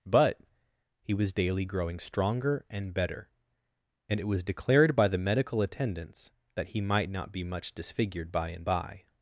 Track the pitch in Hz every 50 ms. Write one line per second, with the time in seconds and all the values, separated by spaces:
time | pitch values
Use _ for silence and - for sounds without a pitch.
0 | _ 95 101 131 151 107 - _ - _ _ _ _ _ _ _ _ _ _ _
1 | _ - 104 98 104 98 - - 92 90 95 95 98 92 98 92 87 85 87 87
2 | - - - 104 95 101 117 123 127 143 143 139 - _ 110 101 101 95 90 95
3 | 90 85 76 64 - _ _ _ _ _ _ _ _ _ _ _ _ _ _ _
4 | _ - 107 107 90 104 101 92 87 98 95 - - - 131 143 156 156 139 117
5 | 104 98 95 90 92 98 107 127 131 - - 110 101 95 - - 139 113 87 85
6 | 82 - - - - - _ _ _ _ _ - 82 - - 110 101 98 101 104
7 | 92 92 95 95 76 - 101 92 87 90 90 87 - - _ - - - - -
8 | 117 101 90 87 82 82 92 85 82 82 82 85 85 90 90 87 80 - - -
9 | _ _ _ _